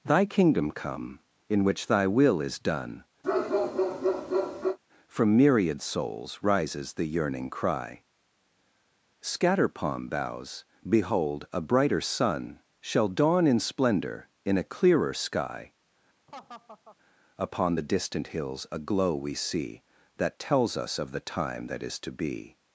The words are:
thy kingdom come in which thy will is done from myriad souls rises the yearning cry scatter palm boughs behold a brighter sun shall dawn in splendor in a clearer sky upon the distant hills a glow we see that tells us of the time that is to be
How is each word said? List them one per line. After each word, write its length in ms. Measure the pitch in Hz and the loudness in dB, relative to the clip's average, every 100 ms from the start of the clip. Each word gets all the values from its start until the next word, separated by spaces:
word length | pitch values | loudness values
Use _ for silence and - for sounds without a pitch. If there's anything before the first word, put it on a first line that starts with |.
thy 220 | - 156 | 4 4
kingdom 460 | 202 - 175 95 76 | 4 6 6 6 0
come 480 | - 78 71 62 - _ _ _ | -4 -8 -6 -10 -12 _ _ _
in 120 | 104 | 4
which 240 | 98 98 - | 4 2 2
thy 200 | 107 95 | 2 4
will 340 | 110 143 90 | 4 4 4
is 180 | 69 - | -2 -2
done 460 | - 76 62 57 - _ - - - 202 185 185 185 - 185 175 - 185 - - 381 - _ _ _ | -2 -2 -4 -12 -16 _ -2 -2 0 -2 -2 -2 -2 0 -2 -2 -2 -2 -2 -4 -4 -4 _ _ _
from 280 | - 110 110 | 0 4 8
myriad 460 | 143 123 85 71 | 8 6 2 -2
souls 560 | - - 62 53 67 - | -4 -4 -4 -6 -12 -2
rises 520 | 101 98 76 73 67 | 2 2 0 -6 -8
the 140 | - 82 | -4 -2
yearning 440 | 82 76 65 65 | 0 0 -2 -8
cry 520 | - 95 71 58 62 _ _ _ _ _ _ _ _ _ _ _ _ | -4 -2 -2 -6 -14 _ _ _ _ _ _ _ _ _ _ _ _
scatter 460 | - - 180 190 120 | -10 0 2 4 0
palm 400 | - 78 65 62 | 0 -4 -4 -4
boughs 580 | 71 64 60 67 - - _ - | -4 -4 -8 -12 -16 -18 _ 2
behold 600 | 107 90 101 76 73 - | 2 4 0 0 -4 -6
a 80 | 90 | -8
brighter 400 | 78 123 143 90 | 2 2 4 0
sun 600 | - - 120 73 60 71 _ _ | -2 -2 0 0 -6 -14 _ _
shall 280 | - 131 104 | -2 0 2
dawn 400 | 92 147 180 160 | 2 2 4 4
in 100 | 117 | 4
splendor 680 | - - 127 95 64 57 - _ | 0 0 2 2 -2 -10 -16 _
in 120 | 101 98 | 0 0
a 140 | - | -2
clearer 420 | - 180 156 73 | 2 4 4 2
sky 600 | 64 - 87 69 58 55 _ _ _ _ _ _ 262 - 240 _ 214 - 202 _ _ _ - | -2 -4 -4 -4 -8 -16 _ _ _ _ _ _ -20 -18 -20 _ -20 -20 -20 _ _ _ -8
upon 380 | 95 - 87 | -6 -2 0
the 80 | 82 | 0
distant 440 | 76 95 - - - | -2 -4 -2 -6 -6
hills 400 | 87 67 67 - | -6 -6 -8 -10
a 100 | 80 | -10
glow 360 | 76 98 92 | -4 0 0
we 180 | 73 71 | 0 -4
see 500 | 69 - 87 62 55 _ _ _ - | -6 -4 -4 -6 -12 _ _ _ -4
that 200 | 87 _ | -4 _
tells 380 | - 139 113 | 0 0 2
us 240 | 76 58 - | -4 -6 -6
of 140 | 69 | -6
the 80 | 69 | -8
time 460 | - - 71 60 62 | -6 -4 -4 -6 -8
that 160 | 64 | -8
is 180 | 62 - | -8 -10
to 100 | - | -12
be 460 | 64 80 57 52 _ _ | -6 -6 -6 -12 _ _